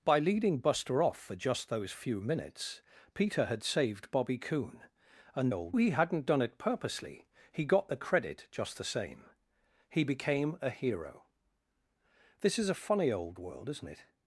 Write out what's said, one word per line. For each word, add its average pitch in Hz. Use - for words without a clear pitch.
By 151
leading 190
Buster 127
off -
for -
just -
those 107
few 110
minutes, -
Peter 196
had 113
saved 113
Bobby 127
Coon, -
and 131
old 87
he 233
hadn't 165
done 143
it -
purposely, -
he 156
got 190
the 135
credit 107
just -
the -
same. 87
He 156
became 147
a 135
hero. 92
This -
is 208
a -
funny 185
old 87
world, 87
isn't 147
it? 76